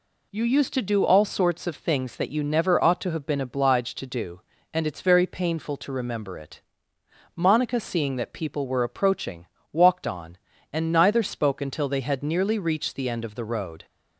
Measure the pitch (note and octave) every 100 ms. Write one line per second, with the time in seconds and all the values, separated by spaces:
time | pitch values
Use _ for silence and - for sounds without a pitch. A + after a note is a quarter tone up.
0 | _ _ _ G3+ A#3 C4+ C4+ C4+ F#3+ G3+
1 | F3+ F#3+ G#3 - F3 E3+ - D3+ - C#3
2 | B2+ - C#3+ D3+ D3 D3+ E3 F3 D#3 F3+
3 | F#3 D#3+ C#3+ C#3+ B2+ C#3 C3+ B2+ B2 -
4 | C3 B2 F#2 F2 _ _ _ D#3+ D#3 -
5 | F#3 F3+ F3 - F3 E3 - C#3+ - C3
6 | A#2+ A#2 G2 E2+ D#2 - _ _ _ _
7 | _ _ _ - F3+ A3+ B3 A#3+ - F3
8 | C#3+ B2+ A2+ - D#3 D3 C3 B2+ A#2+ -
9 | G3 F#3+ - E2+ F2 _ _ D#3 F3+ -
10 | A#2+ F#2 E2 F2+ _ _ _ D#3 E3 E3+
11 | F#3+ A3+ - - D3 C3+ C#3 - C#3 C#3
12 | B2 C#3 C#3+ E3+ G3+ A3 E3 D#3 - -
13 | B2+ A#2 A2+ G#2 A2 A2+ F#2 D#2+ - _
14 | _